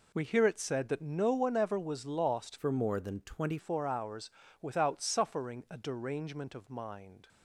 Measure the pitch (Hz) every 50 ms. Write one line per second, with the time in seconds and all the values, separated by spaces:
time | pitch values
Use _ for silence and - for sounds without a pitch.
0 | _ _ _ 160 156 - - 233 226 208 - - - - 156 135 131 113 151 -
1 | 160 147 147 170 202 233 262 254 254 254 240 226 214 180 208 196 175 156 151 127
2 | 123 143 147 160 170 143 120 117 - - - - - 143 135 131 117 107 101 101
3 | 92 101 98 98 - - - - 156 151 160 151 - - 170 156 147 139 127 120
4 | 110 107 107 110 - - _ - - - - _ - 143 - 175 156 143 139 -
5 | - - - 233 214 - - 151 127 123 120 123 - _ 170 123 - 147 127 120
6 | 117 131 143 147 156 151 143 147 143 131 - 123 98 - 131 117 113 110 104 101
7 | 98 95 92 95 - - - _